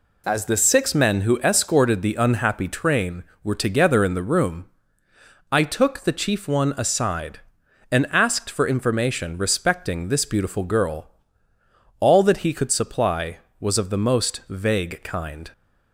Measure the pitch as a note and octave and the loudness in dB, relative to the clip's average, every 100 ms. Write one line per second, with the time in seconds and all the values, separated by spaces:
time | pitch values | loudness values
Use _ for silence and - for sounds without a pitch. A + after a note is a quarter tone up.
0 | _ _ - A2 - A2 - C4+ C4+ D3+ | _ _ -4 -4 0 2 4 4 2 2
1 | A#2+ G2 G2+ B2 D#3+ G#3 - D#3 B2 G#2 | 2 2 2 2 2 0 2 4 4 2
2 | G#2 A2+ A#2+ A2+ A#2 - F#2 - E3 C#3 | 0 0 0 2 0 -2 -6 -2 -2 0
3 | F#2 F2 - _ G#2 G#2 A2+ G#2+ F3+ A#2+ | -2 -8 -16 _ -6 -2 -2 2 4 4
4 | G2 F#2 F#2 F3 G#2 E2 F2 _ _ _ | 4 0 -2 0 0 -4 -14 _ _ _
5 | _ _ - _ _ C#3+ D3+ - C4+ - | _ _ -20 _ _ 0 0 2 0 2
6 | - - - G3+ - C#3+ C#3 - A2+ - | -4 -4 -4 -4 -2 0 0 0 -4 -2
7 | A2+ E2+ D#2 - - _ _ _ _ B2+ | -2 -4 -8 -14 -20 _ _ _ _ 0
8 | - E3+ A#3 - - - C3+ C3 A#2+ A2 | 2 0 0 -2 -6 -2 0 0 0 0
9 | B2 - E2+ E2+ G2 - F3 F3+ - E2+ | -2 -4 -8 -4 -2 0 0 -2 -4 -6
10 | F2 C#3+ - G#2+ F#2+ - F#2 A2 F2+ D#2 | -2 -4 0 -2 -2 -4 -2 0 0 -4
11 | - _ _ _ _ _ _ _ _ _ | -12 _ _ _ _ _ _ _ _ _
12 | A#2 F3+ G3+ F#3+ E3+ D3 C3 - A2+ - | 4 6 6 2 -2 -2 -4 -2 -2 0
13 | A2 E2 E2 E2 _ _ G#2+ G2+ F#2+ G2+ | 0 0 -6 -10 _ _ -2 -2 -2 -2
14 | A2 B2+ - - - F#2+ G#2+ G#2+ F2 - | 2 0 0 -8 -12 -4 0 0 -2 -10
15 | - F#2 D#2+ D2+ E2 _ _ _ _ | -8 -8 -8 -12 -16 _ _ _ _